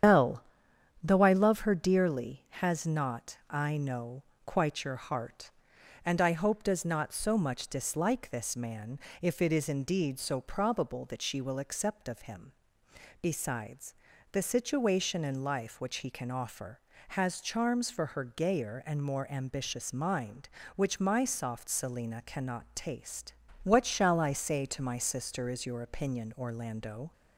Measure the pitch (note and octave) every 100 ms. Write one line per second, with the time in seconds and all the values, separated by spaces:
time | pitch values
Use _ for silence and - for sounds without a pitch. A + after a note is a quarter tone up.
0 | G#3 F3+ B2 - - _ _ _ _ -
1 | D#3+ F#3+ G3 F#3+ G#3+ G#3+ G#3+ F#3 F3+ F#3
2 | F3+ C3+ A#2+ C3+ _ - F3+ E3+ D#3+ D#3
3 | C3+ A#2+ - - _ D3 D3 D3+ C#3 B2
4 | A#2+ B2+ _ _ - F#3+ D#3 - C#3 C3
5 | - C3 A2+ - - _ _ - - -
6 | F3 F3 F3 E3 G#3 G#3+ - F#3 E3+ D#3+
7 | C#3+ - G#3+ A3 D3 B2 - C#3 - D3+
8 | F#3 B3+ - A#2+ - B2 A#2 A2 G#2+ C#3
9 | - - F3 - F3 D#3+ D3 C#3 C3+ F#3+
10 | D3+ C3 - C3+ - - G#3+ A3+ D3 B2
11 | B2+ - - C#3 C3 C3 C#3 - G#3 -
12 | - A#2 - F#2+ - _ _ _ _ -
13 | - - F3 D3+ - A#2+ G#2+ B2+ - _
14 | - - _ G3+ - B3 - C#4+ A3+ F#3+
15 | - F3+ D3 C3+ C3+ C#3 A2+ - B2+ -
16 | C3 - B2 B2+ A#2+ - F#2 B2 _ -
17 | - - F#3 - - A3+ A#3 A#3+ A#3+ -
18 | D#3 - B2+ - E3+ F#3 G#2+ A#2+ D3+ D3
19 | C#3+ C3+ C3 C#3 C3 C#3+ - A#2+ - B2+
20 | E3 F3+ A2 B2+ - - - - G3 -
21 | F#3+ A3 C4 - B2+ A#2 - - C3 B2
22 | A#2 A2+ - D3 B2+ A#2 - - - B2+
23 | - - - - - - F#3 A#3 - -
24 | F#3 E3+ D3+ C#3 - D3 C#3 - C3 A#2+
25 | - B2+ - - B2 B2 B2+ A#2+ A#2+ -
26 | C#3+ B2 A2 A2+ B2 A#2 A#2 A2 A2 G#2+
27 | D3+ _ _